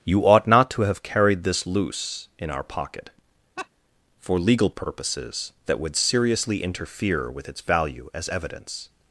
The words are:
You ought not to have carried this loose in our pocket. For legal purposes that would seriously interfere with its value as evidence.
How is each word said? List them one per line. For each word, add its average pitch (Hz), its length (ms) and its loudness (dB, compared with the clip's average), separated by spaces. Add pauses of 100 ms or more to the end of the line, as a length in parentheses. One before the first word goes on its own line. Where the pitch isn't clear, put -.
You 95 220 2
ought 107 220 8
not 120 240 6
to - 100 -4
have 101 220 -2
carried 104 400 2
this 92 240 0
loose - 600 -4 (120)
in 82 100 -6
our 69 140 -6
pocket. - 480 -10 (1080)
For 90 200 0
legal 107 300 4
purposes - 800 -8 (140)
that 73 120 0
would 76 180 -6
seriously 117 680 0
interfere 85 680 -4
with 69 180 -12
its 80 120 -14
value 76 540 0
as - 160 -8
evidence. - 580 -10 (220)